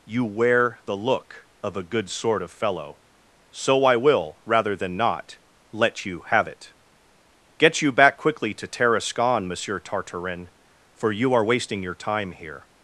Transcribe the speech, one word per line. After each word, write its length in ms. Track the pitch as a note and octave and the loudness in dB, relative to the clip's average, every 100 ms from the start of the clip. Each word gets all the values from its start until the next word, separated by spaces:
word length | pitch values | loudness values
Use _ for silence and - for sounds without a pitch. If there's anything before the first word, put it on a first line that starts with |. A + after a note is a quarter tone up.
you 200 | - A#2 | -4 -4
wear 540 | A#2 G2+ A#2+ B2 A#2+ A2+ | -2 2 4 4 2 -4
the 120 | - G2 | -8 -6
look 500 | A2+ A2+ - - _ _ | -2 -2 -4 -20 _ _
of 160 | G#2 F#2+ | -8 -8
a 60 | |
good 260 | F2 A#2 F#2 | -4 -4 -4
sort 340 | - A#2 G#2 | -4 -2 -2
of 80 | F2 | -4
fellow, 480 | - A2 F2+ D2 - _ _ _ _ _ | -4 -4 -4 -10 -18 _ _ _ _ _
so 340 | - - C3+ | -6 2 4
I 120 | C3 A#2+ | 6 6
will, 420 | C#3 A#2+ D#2 - - | 6 4 0 -10 0
rather 300 | A2+ G#2 F#2+ | 2 2 -2
than 200 | F#2+ F2+ | -4 0
not, 420 | A2+ D#2+ - - _ _ _ | 0 -2 -10 -20 _ _ _
let 340 | G#2+ A2+ - G2 | 0 0 0 -10
you 180 | F2 - | -10 0
have 200 | A2+ F#2 | 0 0
it. 260 | - - _ _ _ _ _ _ _ _ _ | -8 -20 _ _ _ _ _ _ _ _ _
Get 240 | D#3 - | 2 2
you 100 | D3 | 0
back 240 | B2+ C#3 - | 6 6 6
quickly 380 | D#3 D3+ A2 | -2 -2 -6
to 120 | G2 G2 | -6 -12
Tarascon, 800 | - A#2+ G#2+ - - B2 A#2 F#2 | 0 2 2 -2 0 0 0 -2
Monsieur 320 | F2 - F#2+ | -8 -6 -8
Tartarin, 680 | - G2 - F2+ F2+ F2 F2 _ _ _ _ | -4 -6 -6 -8 -8 -10 -14 _ _ _ _
for 180 | _ A2+ | _ -4
you 220 | G#2 C3 | 0 2
are 100 | B2 | 2
wasting 380 | G#2+ B2 - G#2 | 2 0 -2 -6
your 120 | F#2 | -6
time 380 | F2 - G#2+ F#2+ | -8 -4 -4 -4
here. 360 | E2 D#2+ C#2 _ _ | -12 -16 -16 _ _